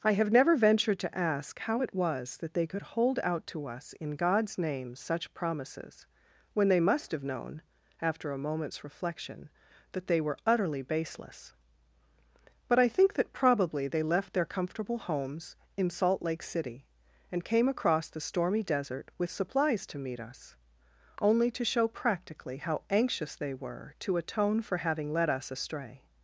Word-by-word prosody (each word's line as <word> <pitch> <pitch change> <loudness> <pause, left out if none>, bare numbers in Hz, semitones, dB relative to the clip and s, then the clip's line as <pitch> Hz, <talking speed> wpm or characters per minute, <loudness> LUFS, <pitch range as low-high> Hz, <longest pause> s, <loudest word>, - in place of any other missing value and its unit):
I 215 0 +5
have 210 +1 +3
never 265 +8 +8
ventured 215 -4 +5
to - - -4
ask 155 -6 -2
how 225 +3 0
it 255 - -2
was 155 -9 -1
that 165 -1 -8
they 170 -1 +2
could 195 +5 -6
hold 245 +3 +1
out 175 -2 -1
to 150 -3 -6
us 120 +2 -10
in 150 -2 -5
God's 195 +7 +2
name 135 -7 -3
such 165 +3 -4
promises, 165 -6 -6 0.5
when 205 -2 +4
they 180 -2 +6
must 200 - +2
have 150 -4 -3
known, 135 +3 -6 0.4
after 160 -2 -2
a 140 - -4
moment's 155 +2 -4
reflection, 170 +4 -7 0.4
that 185 -1 -6
they 165 -3 +3
were 150 -2 -2
utterly 195 -12 +3
baseless, 155 - -5 1.2
but 245 +1 +7
I 250 - +8
think 380 - +5
that - - 0
probably 185 - +3
they 155 +1 0
left 180 +4 +1
their 175 -3 +1
comfortable 210 +6 -4
homes 150 -1 -5 0.2
in 185 -3 +1
Salt 180 +2 +1
Lake 165 -1 -3
City 135 -6 -5 0.4
and 175 - -3
came 230 +3 +4
across 165 -11 +2
the 155 - -9
stormy 180 +7 0
desert 140 -7 -3
with 175 -1 -2
supplies 265 +3 +1
to 145 - -9
meet 130 -3 -6
us, 115 - -14 0.6
only 230 +3 +5
to 240 +1 -4
show 230 0 +3
practically 185 - -3
how 155 +1 -3
anxious 205 - +1
they 140 -2 -4
were 130 +2 -10
to 185 -3 0
atone 210 +5 +1
for 180 -5 -2
having 155 -3 -2
led 165 0 +2
us 130 -2 -1
astray. 135 - -7
170 Hz, 170 wpm, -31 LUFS, 145-210 Hz, 1.2 s, never